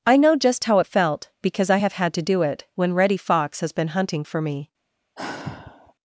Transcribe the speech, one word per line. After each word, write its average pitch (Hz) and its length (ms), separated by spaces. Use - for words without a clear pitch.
I 247 140
know 302 180
just 247 280
how 214 160
it 180 100
felt 170 420
because 190 280
I 196 80
have 202 180
had 175 200
to 175 80
do 180 220
it - 300
when 180 180
Reddy 190 240
Fox 160 460
has 165 100
been 165 160
hunting 165 360
for 160 180
me. 147 260